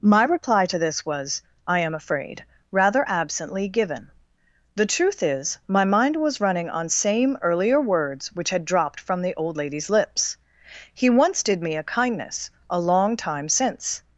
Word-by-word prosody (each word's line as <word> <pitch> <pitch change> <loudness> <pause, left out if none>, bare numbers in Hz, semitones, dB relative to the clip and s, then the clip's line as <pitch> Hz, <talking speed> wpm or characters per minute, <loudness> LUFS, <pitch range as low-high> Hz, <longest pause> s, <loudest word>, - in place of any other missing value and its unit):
My 210 +1 +7
reply 235 - +3
to 180 -1 -2
this 160 -3 -1
was, 140 -2 -4 0.3
I 175 0 +2
am 160 -1 -2
afraid, 155 -1 -6 0.3
rather 195 +8 +4
absently 165 +4 -3
given. 215 +2 -3 0.7
The 215 - +4
truth 355 - +1
is, 140 +4 -1
my 195 0 +3
mind 215 +10 +3
was 305 -5 -1
running 185 -4 0
on 165 0 -4
same 230 +10 +2
earlier 190 +12 +3
words 155 - -2
which 175 0 -3
had 180 -4 -2
dropped 150 -5 0
from 185 -1 -3
the 180 - -2
old 160 0 -5
lady's 150 +3 -5
lips. 215 0 +2 0.6
"He 255 - +2
once 300 +10 +4
did 195 -6 0
me 160 -2 -3
a 155 - -5
kindness 240 -1 -2 0.2
a 175 - -1
long 185 +6 +2
time 155 -8 -5
since." 255 +11 0
185 Hz, 170 wpm, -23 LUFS, 160-225 Hz, 0.7 s, My